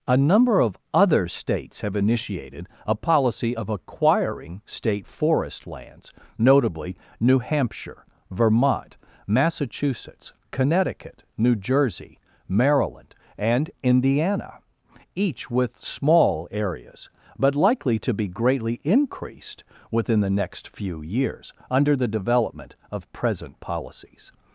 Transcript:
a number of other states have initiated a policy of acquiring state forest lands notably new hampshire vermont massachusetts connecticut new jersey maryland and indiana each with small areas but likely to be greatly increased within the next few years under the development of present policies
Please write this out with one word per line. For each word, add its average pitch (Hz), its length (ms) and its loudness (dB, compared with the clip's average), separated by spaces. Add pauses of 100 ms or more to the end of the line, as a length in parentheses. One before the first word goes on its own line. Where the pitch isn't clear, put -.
a 127 100 4
number 202 420 4
of 113 180 0 (180)
other 156 320 2
states - 540 -6
have 101 140 -4
initiated 92 720 -2 (200)
a 110 80 2
policy 127 600 0
of 113 160 -6
acquiring 123 960 -2
state 104 420 -4
forest 135 600 -2
lands - 460 -14 (240)
notably 107 580 4 (240)
new 127 220 4
hampshire - 640 -4 (260)
vermont 113 680 2 (300)
massachusetts - 1080 -2 (160)
connecticut 147 760 -2 (140)
new 120 180 4
jersey 127 640 -2 (280)
maryland 117 680 0 (240)
and 120 320 0 (120)
indiana 135 760 2 (560)
each 185 360 -4
with 120 280 0
small 127 720 2
areas 92 580 -6 (300)
but 139 180 2
likely 147 440 2
to - 120 -2
be 104 160 -2
greatly 117 560 -2
increased 165 800 -2 (260)
within 113 300 2
the 98 100 0
next 98 380 -2
few 90 320 -6
years 92 540 -4 (160)
under 143 260 4
the 127 120 0
development 104 680 -2 (160)
of 101 220 -8
present 85 460 -4
policies - 680 -10 (240)